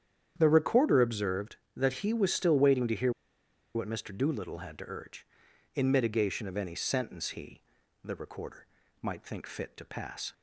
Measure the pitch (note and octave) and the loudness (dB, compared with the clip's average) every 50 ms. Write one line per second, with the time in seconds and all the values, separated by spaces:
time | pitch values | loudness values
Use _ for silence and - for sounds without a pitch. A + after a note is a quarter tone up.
0 | _ _ _ _ _ _ _ - D#3+ D3+ D#3 D#3 D#3 - - A#3+ D4+ - D3+ C3 | _ _ _ _ _ _ _ 4 6 8 8 6 6 6 4 4 4 6 6 4
1 | B2 A#2+ A2+ G#2 G#2 F#2+ F#2 F#2+ G#2 G#2 - _ _ _ _ - C3 C3+ B2+ - | 4 4 2 -2 0 0 0 -2 -4 -8 -12 _ _ _ _ 0 0 0 0 0
2 | - G#3 A3+ A3+ G#3 E3+ - - - F3 D#3 C3+ C3+ C#3 C#3 C3 B2 A2 A2+ G2 | -2 -2 0 2 0 0 0 0 2 2 4 6 6 6 6 4 2 -2 -2 0
3 | B2+ B2+ A#2+ _ _ _ _ _ _ _ _ _ _ _ _ A#2 A#2 G#2+ A2 G#2+ | 0 0 -2 _ _ _ _ _ _ _ _ _ _ _ _ -6 -4 -4 -6 -6
4 | - - G2+ G2 C3 D#3 D3 G#2+ F#2 E2+ D#2+ D#2+ E2+ D#2 D#2 - - - F#2+ D#2+ | -6 -10 -4 -2 0 0 0 -2 -4 -6 -8 -8 -8 -10 -10 -12 -10 -8 -8 -10
5 | - - - - - _ _ _ _ _ _ _ _ _ _ C#3+ C3 C3 C3+ C3+ | -10 -12 -18 -20 -20 _ _ _ _ _ _ _ _ _ _ 0 2 4 4 4
6 | A#2+ A2+ G#2 A2+ G#2+ G2 - - A2 G2 F#2 G#2 G2 F2+ E2+ - - - - B2+ | 2 2 2 2 0 0 0 -4 -6 -4 -4 -4 -4 -4 -6 -8 -4 -2 -2 -2
7 | B2 - - - - - - - D2 - - - _ _ _ _ _ _ _ _ | -4 -4 -8 -10 -10 -10 -8 -10 -12 -14 -16 -20 _ _ _ _ _ _ _ _
8 | - G#2 G2 - D#2 _ - - F2 C#2 - - - _ _ _ _ _ _ _ | -8 -8 -8 -8 -8 _ -8 -10 -10 -10 -10 -14 -20 _ _ _ _ _ _ _
9 | - G#2 F2+ E2+ _ - A2+ F#2+ - - - - G2 - _ - - _ - A#2+ | -6 -6 -6 -6 _ -10 -10 -10 -10 -10 -8 -8 -8 -8 _ -18 -16 _ -10 -10
10 | F2+ C2 - - - - - _ | -10 -10 -10 -10 -12 -12 -12 _